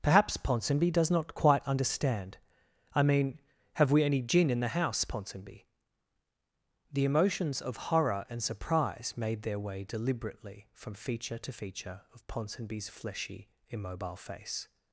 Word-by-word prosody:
"Perhaps 195 +8 +6
Ponsonby 145 +7 +2
does 165 0 +3
not 165 -2 +1
quite 145 -2 +6
understand. 130 -7 0 0.6
I 145 - +5
mean, 140 0 +3 0.3
have 150 -5 +4
we 150 +1 +7
any 140 -2 +2
gin 160 +7 +5
in 120 -1 +1
the 120 -1 0
house, 170 0 +1
Ponsonby?" 95 -1 -9 1.3
The 140 0 +2
emotions 155 0 +2
of 125 -3 -6
horror 145 -12 +1
and 120 -1 -5
surprise 120 +2 0
made 110 -2 -3
their 105 -2 -3
way 100 -1 -6
deliberately 110 -2 -5
from 110 0 -11
feature 115 +2 -5
to 130 - -8
feature 95 -4 -9
of 115 -2 -23
Ponsonby's 110 -1 -6
fleshy, - - -8 0.2
immobile 90 -4 -7
face. - - -7
120 Hz, 140 wpm, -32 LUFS, 105-145 Hz, 1.3 s, we